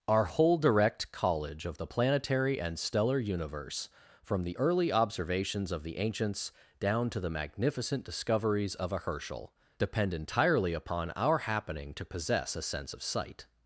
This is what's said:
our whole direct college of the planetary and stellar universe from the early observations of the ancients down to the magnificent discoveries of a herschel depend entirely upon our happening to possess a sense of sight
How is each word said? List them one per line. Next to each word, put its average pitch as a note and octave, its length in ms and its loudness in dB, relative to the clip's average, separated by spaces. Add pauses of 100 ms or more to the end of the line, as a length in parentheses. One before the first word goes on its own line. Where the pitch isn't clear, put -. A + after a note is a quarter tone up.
our A2 180 6
whole E3 320 4
direct A#2 540 4
college D#2+ 540 0
of E2+ 140 -6
the E2 80 -4
planetary C3 720 0
and E2+ 200 -4
stellar A#2+ 400 2
universe D#2+ 680 -4 (340)
from F#2+ 200 0
the F2 140 -4
early E3+ 360 2
observations G2 800 0
of D#2+ 100 -2
the D#2+ 160 -6
ancients G#2 540 -2 (280)
down A2+ 300 2
to A2 100 -4
the F2 100 -2
magnificent G#2 760 -2
discoveries G#2 720 0
of F#2 160 -2
a F#2+ 60 -2
herschel C#2+ 560 -6 (240)
depend G2+ 360 0
entirely G#2 580 2
upon E2+ 400 -2
our C#3+ 260 2
happening D#2 560 -4
to - 100 -8
possess F2+ 520 -2
a D#2+ 60 -4
sense C#2+ 320 -6
of C#2+ 100 -12
sight - 440 -6 (180)